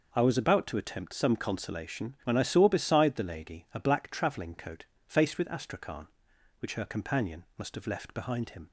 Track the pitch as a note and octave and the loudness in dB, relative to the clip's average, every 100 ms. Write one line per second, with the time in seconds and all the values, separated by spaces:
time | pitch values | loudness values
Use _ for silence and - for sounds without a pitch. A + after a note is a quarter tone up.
0 | _ B2 B2 A#2+ A#2 F#3+ - A2 - F#2+ | _ 4 4 4 4 4 2 -4 -4 -8
1 | F2+ - C3+ A2+ - F#2+ - E2+ D#2+ - | -8 0 2 2 0 -2 -4 -8 -8 -8
2 | A2+ - - A#2+ B2 F3 G3 F#3 - D#3 | -10 -6 0 0 4 6 6 6 4 4
3 | D#3 - F2+ D#2+ - E2 _ - C3+ C#3+ | 4 2 -6 -6 -10 -14 _ -2 2 2
4 | - - D#3+ - E2+ E2 - E2 - _ | 0 -4 -4 -4 -10 -10 -12 -14 -16 _
5 | _ D#3 D#3 - F3 E3+ - - - D2+ | _ 2 2 0 -4 -6 -10 -12 -10 -12
6 | D#2 _ _ _ _ _ - - G2+ A2 | -14 _ _ _ _ _ -8 -6 -4 -6
7 | - C#3 G2 D#2+ - - - G#2+ G#2+ G2 | -2 -2 -2 -6 -14 -12 -10 -8 -6 -6
8 | - - A2+ A#2+ A#2 - D#2+ | -8 -10 -4 -4 -6 -10 -14